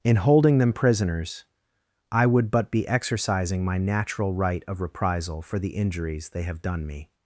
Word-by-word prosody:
In 120 0 +5
holding 145 +5 +6
them 120 -2 +4
prisoners 95 -10 0 0.7
I 115 +2 +4
would 120 -2 +4
but 115 -2 0
be 110 -2 -1
exercising 100 -6 -1
my 90 0 -2
natural 100 0 -2
right 90 -2 -2
of 95 -1 -7
reprisal 85 -3 -3
for 105 +4 -6
the 95 0 -6
injuries 85 -6 -4
they 85 - -7
have 85 -2 -7
done 90 -4 -5
me. 75 +1 -13
95 Hz, 175 wpm, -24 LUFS, 85-115 Hz, 0.7 s, holding